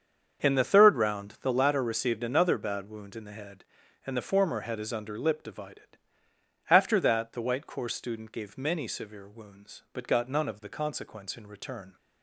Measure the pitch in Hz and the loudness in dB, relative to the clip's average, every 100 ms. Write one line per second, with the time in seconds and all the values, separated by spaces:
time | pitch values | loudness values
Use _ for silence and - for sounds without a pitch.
0 | _ _ _ _ 143 135 123 202 214 143 | _ _ _ _ 2 2 6 8 8 8
1 | 107 104 104 - 135 123 139 143 120 110 | 0 0 -8 -6 0 2 2 2 -2 -2
2 | 123 110 117 143 180 123 104 101 101 107 | -2 -2 0 2 2 2 0 -4 -6 -12
3 | 101 113 104 104 101 98 - _ _ _ | -10 -12 -12 -12 -14 -16 -20 _ _ _
4 | - 127 - 196 185 117 117 107 107 113 | -4 -4 2 2 2 0 -2 -4 -4 -6
5 | 107 107 151 151 110 101 98 - _ _ | -6 0 0 0 -6 -10 -12 -14 _ _
6 | _ _ _ _ _ _ - 180 - 208 | _ _ _ _ _ _ 6 6 6 2
7 | 139 113 117 - 117 131 - - 120 - | 4 2 -2 -4 -2 -2 -4 -6 -6 -6
8 | - 110 110 117 104 - 143 170 117 - | -6 -8 -8 -10 -10 -6 -4 -2 -4 -8
9 | 104 104 101 110 104 98 101 - _ 127 | -10 -12 -14 -16 -16 -18 -20 -20 _ -10
10 | - 120 123 143 151 104 107 - 151 - | 0 0 2 -2 -2 -6 -12 -6 -4 -4
11 | 110 104 98 - 104 104 - 117 95 - | -10 -12 -12 -12 -14 -14 -10 -10 -12 -20
12 | _ _ | _ _